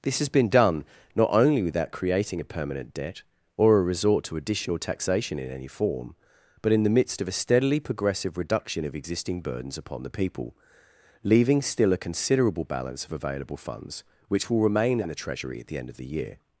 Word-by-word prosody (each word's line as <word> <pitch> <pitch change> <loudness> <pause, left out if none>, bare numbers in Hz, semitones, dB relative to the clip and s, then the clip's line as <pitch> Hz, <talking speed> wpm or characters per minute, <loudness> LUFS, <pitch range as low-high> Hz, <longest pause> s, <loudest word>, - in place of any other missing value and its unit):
This 135 -1 0
has 150 -2 0
been 135 -5 +4
done 85 -7 +5 0.3
not 115 0 +4
only 125 +5 +6
without 85 -4 -2
creating 90 -1 -1
a - - -9
permanent 70 -5 -7
debt - - -8 0.3
or 110 0 +7
a 95 - +4
resort 90 +4 +2
to 80 - -6
additional 85 0 -2
taxation 75 - -2
in 65 -2 -7
any 65 0 -10
form, - - -4 0.5
but 110 - +3
in 110 0 +5
the 105 - +4
midst 120 -1 +2
of 100 - -3
a 95 - -2
steadily 135 +4 +3
progressive 100 - -2
reduction 90 -3 -2
of - - -6
existing 85 +1 -5
burdens 65 -1 -7
upon 65 - -10
the 70 - -9
people, 95 -3 -5 0.7
leaving 120 +7 +5
still 110 -7 +3
a - - 0
considerable 90 +1 +1
balance 65 0 -6
of - - -21
available 70 0 -6
funds - - -10 0.2
which 100 +2 -1
will 115 -2 +2
remain 110 +3 +3
in 105 - -3
the 75 - -7
Treasury 65 -3 -7
at - - -17
the - - -7
end 60 - -9
of - - -15
the 65 - -11
year. 75 +3 -7
95 Hz, 200 wpm, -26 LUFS, 75-110 Hz, 0.7 s, or